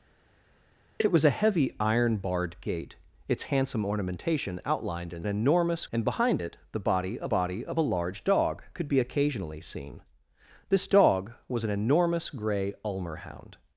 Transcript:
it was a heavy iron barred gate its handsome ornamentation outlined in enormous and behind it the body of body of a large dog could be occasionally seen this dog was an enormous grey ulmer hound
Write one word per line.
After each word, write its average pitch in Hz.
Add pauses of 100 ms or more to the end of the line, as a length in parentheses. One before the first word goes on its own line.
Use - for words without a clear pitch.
(1040)
it 165
was 139
a 143
heavy 185
iron 113
barred 90
gate 85 (320)
its -
handsome 127
ornamentation 101
outlined 87
in 85
enormous 160
and 117
behind 151
it 85 (160)
the 98
body 95
of -
body 95
of -
a 156
large 92
dog 104 (100)
could 151
be 139
occasionally 120
seen 71 (680)
this 196
dog 117 (140)
was 120
an 107
enormous 165
grey 101 (100)
ulmer 92
hound - (180)